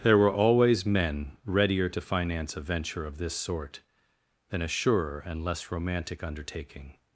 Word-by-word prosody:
There 110 -2 +8
were 100 -1 +6
always 115 +1 +6
men 80 -8 0
readier 95 -1 +3
to 90 - -5
finance 85 -4 -3
a - - -6
venture 80 +1 -4
of 75 0 -11
this 85 -1 -4
sort 80 -6 -5 0.7
than 85 - -3
a - - -3
surer 75 -2 +1
and 80 +1 -8
less 85 -1 -4
romantic 90 -1 -4
undertaking. 75 -2 -10
85 Hz, 160 wpm, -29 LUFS, 80-95 Hz, 0.7 s, There